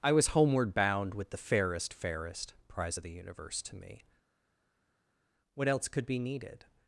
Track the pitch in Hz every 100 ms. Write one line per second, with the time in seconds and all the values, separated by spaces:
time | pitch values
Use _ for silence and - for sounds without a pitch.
0 | 143 156 - 160 151 131 117 98 101 98
1 | 98 101 98 - - 110 92 85 - -
2 | 90 80 82 - - - _ - 85 85
3 | 87 87 92 85 80 - - 98 92 107
4 | _ _ _ _ _ _ _ _ _ _
5 | _ _ _ _ _ 139 139 139 - 143
6 | 123 123 123 139 - - - _